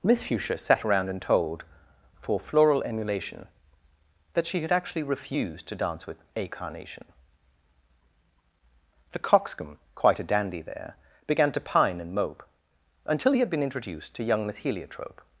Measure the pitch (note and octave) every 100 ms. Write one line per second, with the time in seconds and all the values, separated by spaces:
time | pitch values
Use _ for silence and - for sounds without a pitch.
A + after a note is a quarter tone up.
0 | G3 A#3 - A2 - F2+ - C3 A2 G2
1 | F#2+ F#2 - G#2 D#2+ E2 - - _ _
2 | _ _ - G2+ - D3+ D3+ C#3 - A2
3 | G#2 G2+ - - - _ _ _ _ _
4 | _ _ _ - E3 F3 D#3+ F3+ F3+ E3
5 | C#3+ C#3 - C#3 G2+ D#2+ - F#2+ F#2+ E2
6 | - E2 _ A2+ F#2 - E2+ D#2+ - -
7 | - _ _ _ _ _ _ _ _ _
8 | _ _ _ _ _ _ _ _ _ _
9 | _ - - G3 - - D2+ D2 _ -
10 | A2+ G2 E2+ G#2 G2+ F2 E2 - - -
11 | _ _ - D3+ D3 - - E3+ A#2 F2
12 | E2+ G2 F2 D2+ - _ _ _ _ _
13 | - D3+ C4 C4 A3 D#3+ C#3 C3 A2+ D#2
14 | - - A2+ A2 G#2 - C#3+ F#2+ C#2+ -
15 | - - _ _